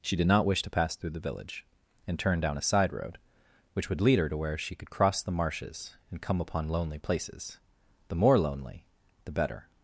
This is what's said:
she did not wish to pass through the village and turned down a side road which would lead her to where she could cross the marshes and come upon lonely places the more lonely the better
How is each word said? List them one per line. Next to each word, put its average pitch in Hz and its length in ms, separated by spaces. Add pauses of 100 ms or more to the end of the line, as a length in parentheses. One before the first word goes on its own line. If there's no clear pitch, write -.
she - 140
did 85 120
not 104 180
wish 95 180
to - 80
pass 82 260
through 80 160
the 82 80
village - 460 (400)
and 87 120
turned 87 240
down 73 160
a 71 40
side 98 300
road - 260 (560)
which - 140
would 82 140
lead 123 160
her 80 100
to 78 80
where 78 220
she - 180
could - 140
cross 98 320
the 92 100
marshes - 640 (140)
and 87 100
come 90 200
upon 80 280
lonely 80 300
places - 640 (480)
the 85 80
more 117 220
lonely 69 480 (380)
the 76 80
better 64 380 (140)